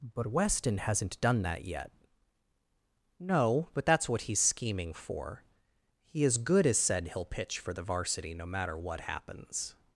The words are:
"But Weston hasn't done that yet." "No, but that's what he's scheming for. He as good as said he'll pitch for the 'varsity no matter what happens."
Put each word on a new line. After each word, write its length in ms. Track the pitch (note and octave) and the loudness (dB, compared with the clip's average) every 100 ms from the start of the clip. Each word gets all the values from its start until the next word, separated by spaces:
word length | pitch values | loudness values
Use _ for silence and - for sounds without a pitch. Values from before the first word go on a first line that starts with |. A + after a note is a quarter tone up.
"But 260 | B2 - A#2 | -8 -6 -2
Weston 520 | C#3 G3+ - B2+ G2+ | 0 2 2 0 0
hasn't 420 | - G#2 F#2+ - | 0 0 -2 0
done 220 | A#2 B2 | 2 4
that 200 | F2 E2 | 0 -4
yet." 260 | - D2+ - _ _ _ _ _ _ _ _ _ _ _ _ _ | -6 -8 -8 _ _ _ _ _ _ _ _ _ _ _ _ _
"No, 500 | F3+ F3 A2+ C3 E3+ | 2 4 6 2 0
but 120 | - | -2
that's 240 | D3 D#3+ - | 4 4 4
what 120 | A#2 | -2
he's 180 | - G#2 | 0 2
scheming 540 | - - A#2 F#2+ E2+ | 2 2 -2 -2 -4
for. 500 | D#2 - - D2+ - _ _ _ _ _ _ | -8 -8 -8 -8 -12 _ _ _ _ _ _
He 200 | _ D#3 | _ 2
as 140 | C#3+ A#2+ | 2 2
good 280 | A#2 F#3+ | 4 6
as 120 | D3+ A2 | 6 4
said 320 | - F#2 E2 | 4 2 0
he'll 160 | F#2+ | -6
pitch 340 | F2 - F#2+ - | -6 -6 -4 -6
for 140 | - | -6
the 100 | F2 | -6
'varsity 500 | F2+ F2+ F2 - E2 | -4 -2 -2 -4 -6
no 120 | E2 | -8
matter 320 | F2 F#2+ F2+ D#2+ | -6 -4 -4 -4
what 240 | E2+ E2 | -6 -6
happens." 760 | - D#2 - - - - - - _ | -6 -8 -10 -14 -8 -8 -8 -12 _